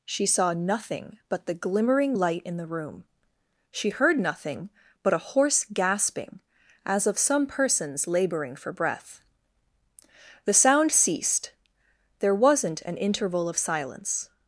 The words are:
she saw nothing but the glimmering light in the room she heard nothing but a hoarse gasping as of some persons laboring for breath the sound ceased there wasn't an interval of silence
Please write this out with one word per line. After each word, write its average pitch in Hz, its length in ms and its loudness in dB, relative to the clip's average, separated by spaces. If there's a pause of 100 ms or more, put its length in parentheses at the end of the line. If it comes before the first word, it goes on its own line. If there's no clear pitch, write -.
she - 200 -4
saw 185 280 2
nothing 175 640 -6 (100)
but 180 160 -6
the 175 80 -4
glimmering 233 640 0
light 175 300 0
in 175 120 -6
the 170 100 -8
room 160 380 -10 (680)
she - 180 -2
heard 294 300 2
nothing 160 500 -4 (340)
but 190 100 4
a 165 60 2
hoarse - 540 2
gasping - 680 -2 (440)
as 196 220 0
of 202 120 0
some 285 280 2
persons 147 600 -2
laboring 170 480 -2
for - 180 -10
breath - 480 -4 (1200)
the 208 80 0
sound 294 380 6
ceased - 640 0 (680)
there 202 140 4
wasn't 214 480 2
an - 140 -6
interval 180 520 0
of 165 80 -4
silence - 720 -4 (180)